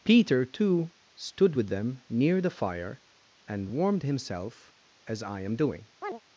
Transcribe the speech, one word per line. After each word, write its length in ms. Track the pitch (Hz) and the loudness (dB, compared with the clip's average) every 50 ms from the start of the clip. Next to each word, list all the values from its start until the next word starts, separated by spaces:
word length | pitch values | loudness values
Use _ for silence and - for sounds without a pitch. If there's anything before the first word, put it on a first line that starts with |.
| _ | _
Peter, 420 | - 220 240 220 - 139 127 127 | 8 6 6 8 6 2 2 2
too, 460 | 123 - - 214 202 180 170 165 165 _ _ _ _ _ | -2 -2 0 2 2 2 2 0 -4 _ _ _ _ _
stood 420 | - - - - - 190 190 | -16 -16 -16 0 2 2 4
with 160 | 147 131 107 95 | 4 0 -2 0
them 320 | 101 95 107 123 131 131 - - | -2 -4 -4 -4 -6 -8 -10 -4
near 320 | 117 117 135 160 185 190 | 0 2 2 4 2 2
the 100 | 180 180 | 0 -2
fire 500 | - - 113 95 90 87 87 95 135 - _ _ _ _ _ _ _ _ _ | -2 -2 -4 -4 -4 -6 -8 -8 -10 -14 _ _ _ _ _ _ _ _ _
and 260 | - 104 101 98 95 | -8 -6 -6 -6 -4
warmed 320 | 113 143 180 202 202 180 | -2 0 0 0 0 0
himself 720 | 143 139 143 131 - - 101 87 92 113 - - - - _ _ _ _ _ _ _ | 0 -2 -2 -4 -4 -6 -8 -8 -8 -10 -12 -16 -20 -20 _ _ _ _ _ _ _
as 160 | - 113 104 | -8 -8 -8
I 200 | 110 98 101 98 | -6 -8 -8 -6
am 140 | 95 98 113 | -4 -4 0
doing. 300 | 117 156 127 85 - 110 _ _ _ 381 415 285 233 _ _ _ | 0 0 0 0 -6 -14 _ _ _ -12 -10 -10 -12 _ _ _